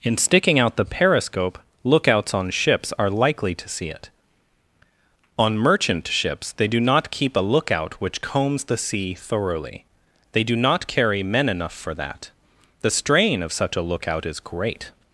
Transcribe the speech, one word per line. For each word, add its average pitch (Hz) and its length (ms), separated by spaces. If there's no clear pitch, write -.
In 117 140
sticking 180 400
out 120 200
the 101 80
periscope, 104 720
lookouts 123 500
on 92 160
ships - 480
are 101 120
likely 107 440
to - 160
see 85 200
it. - 200
On 110 200
merchant 113 500
ships - 440
they 107 160
do 117 120
not 131 320
keep - 240
a 95 60
lookout 98 600
which 95 200
combs 139 420
the 120 140
sea 95 360
thoroughly; 87 720
they 110 120
do 117 120
not 131 320
carry 107 360
men 120 260
enough 87 240
for - 200
that. 71 380
The 113 80
strain 151 520
of 82 100
such - 240
a 92 60
lookout 85 440
is 80 140
great. - 520